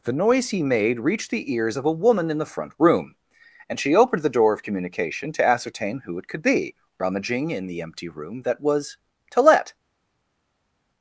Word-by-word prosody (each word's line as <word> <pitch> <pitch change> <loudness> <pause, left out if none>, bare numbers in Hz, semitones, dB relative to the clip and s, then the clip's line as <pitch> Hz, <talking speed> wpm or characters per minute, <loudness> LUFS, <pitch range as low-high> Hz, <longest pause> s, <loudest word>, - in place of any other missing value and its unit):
The 120 - -3
noise 240 - +2
he 195 -8 -2
made 120 -3 +1
reached 220 - -2
the 240 - -4
ears 115 +1 -2
of 135 - -5
a 155 - +2
woman 175 -1 +2
in 155 - -2
the 155 - -3
front - - -9
room, - - +3 0.5
and - - -7
she - - +1
opened 235 -7 +5
the 150 - +1
door 110 -4 +4
of - - -10
communication 100 +8 -5
to - - +1
ascertain 120 -1 0
who 90 -9 -10
it 95 - -12
could - - -10
be, - - +1 0.2
rummaging 100 - -3
in 95 -12 -6
the 85 -2 -8
empty 80 +1 -12
room 80 +10 -12
that 125 +2 -3
was" 145 -1 -1 0.4
to 245 - +4
let." 315 +4 +6
130 Hz, 195 wpm, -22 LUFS, 100-165 Hz, 0.5 s, let